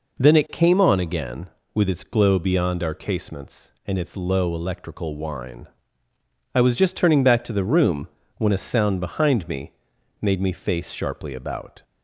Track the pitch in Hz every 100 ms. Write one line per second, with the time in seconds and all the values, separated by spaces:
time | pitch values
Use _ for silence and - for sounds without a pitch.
0 | _ _ 131 160 143 - 170 185 175 95
1 | 87 82 64 64 90 _ _ 110 95 87
2 | - 110 101 95 90 92 90 87 85 78
3 | - 90 - 76 67 - - _ - 95
4 | 85 98 90 95 90 82 87 87 - -
5 | 80 76 78 71 64 58 - _ _ _
6 | _ _ _ _ _ 127 123 120 190 -
7 | 175 147 127 120 - 101 95 160 120 73
8 | 71 _ _ _ 107 98 - 120 104 95
9 | 87 - 151 123 80 71 73 _ _ _
10 | _ _ 104 95 95 87 - 85 - -
11 | 73 - 76 64 71 60 - - _ _